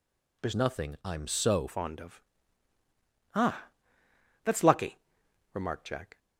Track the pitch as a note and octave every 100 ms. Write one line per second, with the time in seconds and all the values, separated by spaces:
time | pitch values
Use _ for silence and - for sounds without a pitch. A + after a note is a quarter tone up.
0 | _ _ _ _ A#2+ G#2+ B2+ - D2 D2
1 | G2 E2 D2 - A#2 F#2+ C2+ - E2 D#2
2 | E2+ - _ _ _ _ _ _ _ _
3 | _ _ _ G3+ A#3 - - _ _ _
4 | _ _ _ _ - A3 D#3+ - F#2+ -
5 | _ _ _ _ _ G2 F2+ D#2 - C#2+
6 | F2 - _